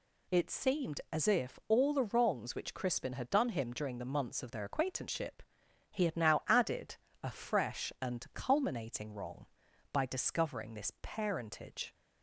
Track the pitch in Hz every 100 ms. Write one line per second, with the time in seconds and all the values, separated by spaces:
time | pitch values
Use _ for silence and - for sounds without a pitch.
0 | _ _ _ 175 - - 262 302 226 143
1 | - 160 214 185 127 - _ 220 285 285
2 | 214 240 233 127 123 - - - 185 -
3 | 127 127 - 202 247 175 120 123 143 123
4 | 123 143 123 - 123 113 101 - 370 -
5 | - - - - - _ _ _ _ -
6 | 175 165 165 156 - 233 - 123 - -
7 | _ _ 127 - - 208 135 - - -
8 | 127 120 - - - 294 240 123 113 -
9 | 107 104 90 - 110 _ _ _ _ 139
10 | 131 131 - - 160 127 107 110 - _
11 | - - 214 156 110 - 98 - - _
12 | _ _